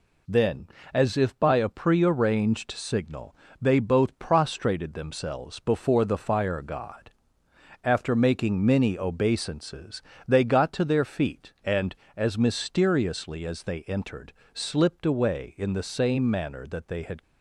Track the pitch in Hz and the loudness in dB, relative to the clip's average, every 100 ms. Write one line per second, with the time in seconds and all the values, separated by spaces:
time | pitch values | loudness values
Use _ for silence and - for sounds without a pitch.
0 | _ _ - 113 107 67 - - - - | _ _ 0 2 2 0 -12 -20 -4 0
1 | 131 139 131 _ 156 127 110 - 165 170 | 2 2 0 _ 2 4 2 -2 2 4
2 | 170 147 110 110 107 110 - - - 110 | 2 2 2 2 2 0 -4 -12 -6 -6
3 | 80 71 57 _ - - 127 135 110 131 | -4 -12 -14 _ -20 -4 2 2 4 2
4 | 135 _ - 165 151 - 117 92 80 78 | 2 _ 2 2 2 -2 -2 -2 -6 -8
5 | 78 - 82 67 67 - - 110 - 120 | -10 -8 -8 -8 -12 -8 -2 0 2 2
6 | 107 101 - 107 98 82 73 78 110 - | 2 -2 0 0 0 -4 -6 -10 -10 -16
7 | - _ _ _ _ _ - - 123 123 | -20 _ _ _ _ _ -20 -6 0 0
8 | - 117 127 127 113 98 107 135 120 87 | 2 2 4 2 0 2 4 4 2 0
9 | 92 85 107 117 - 73 - 71 92 - | -4 0 0 0 -4 -10 -14 -16 -16 -18
10 | - - - 131 120 131 156 - 156 151 | -20 -18 2 2 4 4 2 0 2 2
11 | 135 - 127 - - _ - 101 95 - | 0 0 -2 -2 -20 _ 0 0 0 -6
12 | _ - 113 104 117 - - - 190 165 | _ -4 -2 2 0 0 -4 0 2 2
13 | 95 78 - 80 82 85 - 82 - 98 | 0 -4 -10 -8 -6 -6 -6 -8 -4 -6
14 | - 67 64 _ _ - - 147 170 _ | -6 -12 -16 _ _ -12 -4 0 0 _
15 | 160 127 120 76 65 - 98 95 - - | -2 0 0 -2 -8 -6 -4 -2 -6 -2
16 | 123 127 123 101 76 65 71 82 - 87 | 0 0 0 0 -4 -10 -10 -10 -8 -10
17 | 78 85 _ _ | -8 -12 _ _